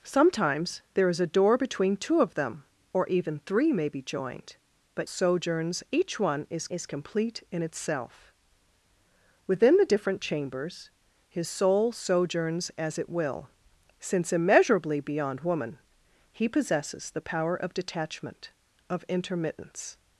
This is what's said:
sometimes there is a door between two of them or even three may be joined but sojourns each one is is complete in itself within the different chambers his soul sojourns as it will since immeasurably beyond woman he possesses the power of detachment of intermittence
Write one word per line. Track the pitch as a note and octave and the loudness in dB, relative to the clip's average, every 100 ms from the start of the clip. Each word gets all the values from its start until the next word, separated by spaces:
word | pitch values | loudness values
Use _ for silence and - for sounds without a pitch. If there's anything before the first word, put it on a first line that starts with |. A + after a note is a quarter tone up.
sometimes | - C4+ E4 A3+ D#3+ C#3 F3+ - _ | 0 6 6 6 0 0 -4 -8 _
there | - F#3 | 2 2
is | E3+ | 2
a | F3 | 2
door | G3 G3 A#3 | 4 6 4
between | C4 - F#3+ | 0 0 0
two | G3+ - E4 | 0 0 2
of | A3 | 2
them | - C3 D3+ _ _ _ | 0 -4 -6 _ _ _
or | F#3 - | -2 0
even | F3+ E3 D3+ | 0 -2 -8
three | - G3 D#4+ | -2 2 2
may | A3 D3+ | 2 -2
be | C#3 | -4
joined | - D3+ C3 - - - _ _ _ | -6 -6 -6 -10 -16 -20 _ _ _
but | - | -8
sojourns | - - F3+ F3+ F3 E3 E3 F3+ - | -8 0 2 2 0 -2 -2 -4 -2
each | C#4+ F#4+ - | -2 -2 0
one | F#3 C#3+ - | 0 0 -4
is | E3 - | -8 -6
is | E3+ | -8
complete | - D3 - G#3 A3+ - _ | -6 -10 -4 -2 -2 -6 _
in | F3 | -6
itself | E3 - - C#3+ A#2 - - _ _ _ _ _ _ _ _ _ _ _ - | -6 -6 -4 -4 -6 -14 -20 _ _ _ _ _ _ _ _ _ _ _ -4
within | F#3 A#3 F#4 | 4 6 8
the | G4 | 6
different | G3+ - G3 | 4 2 -4
chambers | - D#3 C#3 C3 D#3 - - _ _ _ _ | -2 -4 -4 -6 -8 -10 -20 _ _ _ _
his | F3 E3 | -6 -6
soul | - F#3+ G3 A#3 | 0 4 4 2
sojourns | A3 - F3+ F3+ E3+ E3 E3 - - | -2 0 2 2 -2 -2 -4 -6 -6
as | D#3 D#3+ | -6 -4
it | - | -4
will | E3+ D3 - D3+ _ _ _ _ _ | -2 -2 -4 -12 _ _ _ _ _
since | - F#3 E3+ | -2 -2 0
immeasurably | F3 E3+ C#4 F#4 G3 D#3 D3 | 0 6 6 8 2 2 -4
beyond | C#3 D3 C#3 C3 | -2 -4 -4 -4
woman | E3 E3 A2+ - _ _ _ _ _ | -2 -2 -4 -10 _ _ _ _ _
he | - A3+ | -4 -2
possesses | D4 B3+ D3+ - - - | 0 0 -2 -2 -12 -10
the | - | -10
power | - E3 D#3+ F3+ | -6 -4 -2 -2
of | F3 | -4
detachment | - F3+ F3 D#3 - C3+ - - _ _ _ _ | -6 -6 -6 -6 -8 -12 -14 -20 _ _ _ _
of | F3+ - | -8 -2
intermittence | F#3 F3+ F3 D#3+ - - - - - _ | -4 -2 -4 -4 -6 -14 -14 -14 -16 _